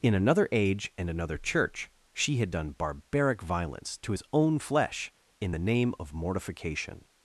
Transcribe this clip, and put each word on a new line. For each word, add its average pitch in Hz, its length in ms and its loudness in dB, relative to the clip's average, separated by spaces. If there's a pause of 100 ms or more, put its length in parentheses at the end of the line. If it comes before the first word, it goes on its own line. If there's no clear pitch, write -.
In 113 140 6
another 131 360 4
age 101 460 2
and 87 140 -2
another 82 260 -2
Church - 540 -2 (200)
she - 260 -2
had 104 140 0
done 80 200 -2
barbaric 90 720 -2
violence 85 560 -4
to - 160 -4
his 95 100 -2 (100)
own 156 280 4
flesh - 520 -2 (280)
in 90 140 0
the 80 60 -2
name 117 400 2
of 71 140 -10
mortification. 85 960 -6 (180)